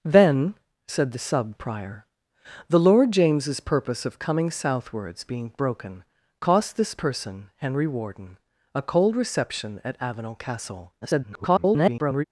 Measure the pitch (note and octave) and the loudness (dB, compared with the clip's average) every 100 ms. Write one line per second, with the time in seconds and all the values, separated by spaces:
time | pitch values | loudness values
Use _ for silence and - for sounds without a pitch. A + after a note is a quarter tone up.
0 | E3 G3 F#3 C#3 D#3+ - _ _ - - | 8 8 8 6 0 -4 _ _ -8 -2
1 | C3+ A#2+ - C#3+ A2 G#2 B2 G#2+ G2 G#2 | -2 -4 -2 -2 -2 -8 -8 -8 -8 -12
2 | _ _ _ _ - - - E3+ F3 A3 | _ _ _ _ -20 -20 2 4 8 6
3 | C4 F#3+ E3 D3+ C#3 C3+ - C#3+ - A#2+ | 6 4 4 4 0 -6 0 -2 0 -6
4 | B2+ - - D#3+ E3 - D3 B2+ - A2 | -6 -6 -4 -2 -2 -2 -2 -2 -4 -10
5 | F#2+ F2 - A#2+ A#2 - C3+ A#2 G2 F#2 | -8 -12 -10 -10 -10 -4 -4 -2 -10 -16
6 | - _ _ _ - F#3+ - - G#3+ - | -20 _ _ _ 4 4 2 -4 -4 -2
7 | D3+ C3 G#2+ F#2+ G2+ _ C#3 C#3 D#3 B2+ | -4 -4 -10 -12 -16 _ -4 -2 -4 -4
8 | G#2+ F#2+ F#2+ F#2 _ _ _ C#3 - E3+ | -8 -12 -18 -20 _ _ _ -8 0 2
9 | G3+ A3+ A#3+ - B2+ - G#2+ G#2 B2+ B2+ | 4 2 -2 -4 -4 -8 -10 -10 -10 -6
10 | B2 A2+ A2+ A2+ - A#2 - F#2+ F2+ _ | -8 -6 -10 -10 -10 -8 -10 -14 -16 _
11 | - D3+ C3 - - F3+ F3+ G#3 F3 A#2+ | -2 -2 -2 -8 0 2 2 2 2 0
12 | D3 C3+ D3+ | -2 -2 -4